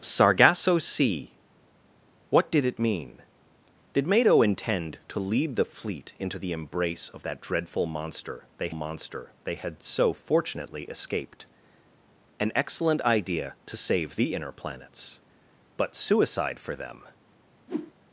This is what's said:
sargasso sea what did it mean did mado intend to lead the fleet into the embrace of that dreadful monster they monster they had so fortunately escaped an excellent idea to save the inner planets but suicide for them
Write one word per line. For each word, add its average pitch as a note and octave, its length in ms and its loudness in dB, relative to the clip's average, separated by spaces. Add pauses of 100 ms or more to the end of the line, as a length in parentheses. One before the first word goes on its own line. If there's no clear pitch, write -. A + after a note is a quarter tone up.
sargasso B2+ 760 6
sea A2+ 560 -2 (920)
what D#3+ 220 4
did C#3+ 140 4
it B2+ 140 -2
mean F2+ 420 -2 (720)
did C#3 140 2
mado G3 340 6
intend F#2+ 560 2 (120)
to - 100 -4
lead A2+ 380 0
the F#2 80 4
fleet - 520 -10
into F#2+ 220 -6
the F2+ 140 -4
embrace E2+ 560 -4
of - 120 -14
that D2 180 -8
dreadful F2 460 -2
monster D#2 640 -8 (100)
they F2 140 -4
monster D#2 640 -8 (100)
they E2+ 120 -4
had E2 280 -10
so G2 300 0
fortunately D2+ 680 -4
escaped - 640 -8 (920)
an G#2+ 160 -2
excellent D#3 460 0
idea F2 540 0 (100)
to - 100 -10
save F2 400 -2
the A#2 180 0
inner D2+ 200 -6
planets - 680 -10 (580)
but - 200 -2
suicide F#2+ 600 2
for D2 200 -8
them B1 300 -12 (1040)